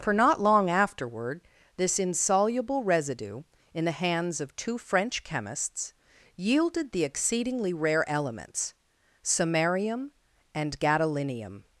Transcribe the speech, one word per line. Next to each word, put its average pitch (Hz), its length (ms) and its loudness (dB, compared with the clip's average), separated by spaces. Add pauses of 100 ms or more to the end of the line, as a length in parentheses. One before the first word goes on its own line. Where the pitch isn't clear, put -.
For 208 120 0
not 233 280 4
long 208 280 4
afterward 139 760 -2 (300)
this 185 220 2
insoluble 220 840 2
residue, 139 600 -2 (300)
in 160 120 -2
the 170 60 2
hands 170 500 -2
of 143 140 -8
two 233 220 -6
French 208 460 0
chemists, - 680 -6 (420)
yielded 294 560 0
the 175 120 0
exceedingly 233 720 -2
rare 156 360 2
elements, 139 640 -4 (500)
samarium 190 880 0 (440)
and 151 240 -4
gadolinium. 143 840 0 (160)